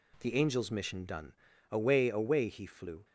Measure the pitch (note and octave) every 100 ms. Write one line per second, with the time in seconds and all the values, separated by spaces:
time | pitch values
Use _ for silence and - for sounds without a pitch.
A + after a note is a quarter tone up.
0 | _ - B2 A#2+ D3+ B2+ G#2+ G#2+ - F#2
1 | F2+ E2+ D2 _ _ _ _ A2 A2+ C#3
2 | B2 G#2 A2 D3+ A2 - G2 - F#2 E2
3 | -